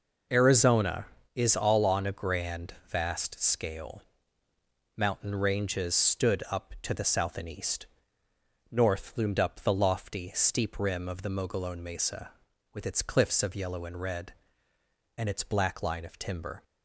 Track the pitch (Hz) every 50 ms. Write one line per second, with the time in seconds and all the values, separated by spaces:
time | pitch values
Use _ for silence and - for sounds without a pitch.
0 | _ _ _ _ _ _ 123 123 127 131 135 117 123 127 117 113 104 87 82 87
1 | - - - - _ _ _ 120 120 113 - - 107 107 110 107 107 95 92 98
2 | 98 98 101 - - 95 90 87 87 85 85 85 87 - - - _ - - 87
3 | 82 85 85 - - - - - - - - - - 82 80 80 80 - - -
4 | - _ _ _ _ _ _ _ _ _ _ _ _ _ _ _ _ _ _ -
5 | 104 101 95 - - 101 101 98 98 98 98 101 104 98 - 98 90 87 - -
6 | - - - _ - 117 101 95 - - 98 95 - _ - - - - 113 -
7 | - - - - 85 85 - - 85 82 80 - - - - - - _ _ _
8 | _ _ _ _ _ _ _ _ _ _ _ _ _ _ 117 117 120 107 98 -
9 | - - - 120 110 104 98 101 95 87 - - - 110 98 95 101 95 92 -
10 | - - - 95 90 90 - - - - - 131 113 - - - 101 98 92 87
11 | 90 90 90 92 95 101 95 98 95 95 - 95 90 90 90 87 87 85 85 82
12 | - - - - - - - _ _ _ _ _ _ _ _ 110 - 95 - -
13 | - - - 139 110 - - - - 95 - 98 92 90 90 87 87 85 87 87
14 | 90 95 90 87 87 - - _ _ _ _ _ _ _ _ _ _ _ _ _
15 | _ _ _ - 117 104 98 - - - 107 101 95 92 - - - 82 82 85
16 | 85 82 - _ - - 95 85 80 71 - - _ _ _ _